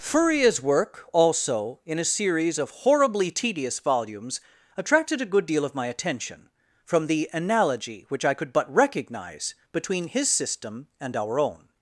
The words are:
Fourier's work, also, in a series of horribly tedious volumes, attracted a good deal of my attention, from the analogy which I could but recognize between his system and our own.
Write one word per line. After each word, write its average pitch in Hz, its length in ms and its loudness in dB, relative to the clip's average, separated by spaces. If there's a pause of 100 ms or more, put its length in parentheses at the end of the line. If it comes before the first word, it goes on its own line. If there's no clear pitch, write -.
Fourier's 294 600 4
work, 143 520 0
also, 135 720 2
in 160 140 -4
a 170 40 -2
series 165 540 0
of 147 140 -4
horribly 240 580 2
tedious 156 500 -4
volumes, 117 600 -2 (360)
attracted 311 460 0
a 247 40 -2
good 185 200 2
deal 151 220 0
of 131 80 -8
my 123 140 -4
attention, 120 600 -8 (380)
from 160 220 2
the 156 260 0
analogy 160 760 0
which 139 160 -4
I 139 100 2
could 135 200 -6
but 143 200 0
recognize 117 840 0 (180)
between 175 340 -2
his 269 220 0
system 120 560 -4 (140)
and 127 160 -6
our 110 240 0
own. 104 280 -2 (140)